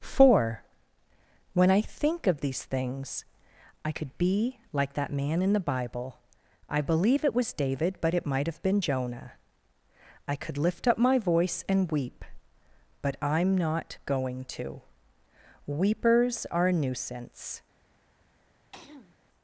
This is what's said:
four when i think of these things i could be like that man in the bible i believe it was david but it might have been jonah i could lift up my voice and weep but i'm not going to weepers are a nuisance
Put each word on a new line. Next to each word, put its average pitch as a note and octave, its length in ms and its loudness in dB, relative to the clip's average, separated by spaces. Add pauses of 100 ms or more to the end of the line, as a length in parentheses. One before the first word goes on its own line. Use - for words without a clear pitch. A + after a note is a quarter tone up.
four C#3+ 600 4 (880)
when F3+ 160 4
i G3 120 4
think D#4+ 460 -2
of D#3+ 160 0
these C3+ 220 -4
things C3 640 -6 (580)
i D#3 80 -4
could D3 300 -8
be G3+ 400 0 (140)
like C#3+ 220 -2
that C#3+ 180 -2
man C#3+ 300 0
in G3 120 2
the G3 120 0
bible B2+ 520 -4 (500)
i D3+ 140 0
believe F3+ 420 2
it A#3 100 2
was A#3 200 -2
david D3+ 480 0
but E3 100 0
it E3+ 140 -2
might C#3 180 0
have D#3+ 180 -6
been F#3+ 200 2
jonah B2+ 540 -4 (920)
i C#3+ 80 -2
could C#3+ 220 -8
lift E3 300 0
up A#3+ 100 4
my B3+ 220 4
voice F3+ 500 0
and F#3+ 220 2
weep C#3+ 340 -4 (760)
but C#3 180 -2
i'm E3+ 340 2
not E3 420 -2 (100)
going C3 380 -2
to C3 360 -10 (880)
weepers A#3 800 2
are F3 220 0
a F#3 40 2
nuisance B2+ 880 -4 (1800)